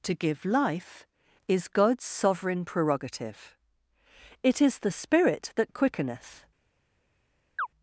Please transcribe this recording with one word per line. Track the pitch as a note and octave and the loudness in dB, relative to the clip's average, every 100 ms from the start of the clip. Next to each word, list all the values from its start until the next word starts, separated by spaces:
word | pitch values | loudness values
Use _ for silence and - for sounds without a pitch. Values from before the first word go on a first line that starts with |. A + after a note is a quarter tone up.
To | - | -6
give | F3 D#3+ D3+ | -2 -2 -2
life | F#3 B3+ B3+ D#3+ - - - _ _ _ - | -2 0 0 -4 -10 -20 -20 _ _ _ -2
is | F#3 - | -2 0
God's | - G#3 B3 | 2 4 2
sovereign | - - G3+ F#3 F#3 F3+ | -6 0 0 0 -4 -4
prerogative." | F3 F3+ D#3 C#3 C3 - A2+ G2+ - _ _ _ _ _ _ - - - | -4 0 0 0 -4 -10 -12 -12 -20 _ _ _ _ _ _ -20 -20 0
It | C4 - | 0 4
is | C#4+ - | 2 2
the | G#3 | -6
Spirit | - - D#4+ F4 D3+ - - | -6 2 4 4 0 -6 -4
that | A3 | -4
quickeneth." | - C4+ - C3+ A#2 - - _ _ _ _ _ _ _ _ _ _ _ - - _ | 0 -2 0 -6 -6 -16 -20 _ _ _ _ _ _ _ _ _ _ _ -10 -10 _